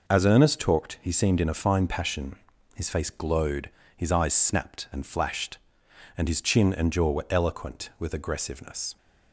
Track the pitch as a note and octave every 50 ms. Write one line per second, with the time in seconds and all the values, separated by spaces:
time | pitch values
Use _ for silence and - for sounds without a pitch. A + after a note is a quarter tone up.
0 | _ _ G2 F#2+ F#2 G2+ G#2+ A#2+ D3 D3+ - - - - E2+ D#2 - - - -
1 | - F#2 E2+ - - G2 F#2 E2+ E2+ D#2 D#2 - - G2+ G2 F#2+ F#2+ E2+ - -
2 | E2+ - - D#2+ C#2 C2+ C2 - _ _ _ _ _ _ _ - F2+ - - E2+
3 | D#2 - - - - D#2 D#2+ D#2+ D#2 D2 C#2+ C#2+ C#2 - _ _ - - _ -
4 | F2+ E2+ F2+ E2+ E2 D2+ - - - - - F2 - - - - - - - C#2
5 | C2+ - - E2+ D#2 D2 - - - - - - _ _ _ _ _ _ - -
6 | - - - - E2+ D#2+ E2 - - - - A#2+ G#2 F#2+ F#2+ D#2 E2 E2 - F2+
7 | E2+ D2+ C#2+ D2+ - - F#2 F2+ E2+ E2 - - - C#2 C2+ - - - - _
8 | E2+ D#2+ - D#2+ D#2 - D#2 C#2+ - - C2+ - - - - - - - - _
9 | _ _ _ _ _ _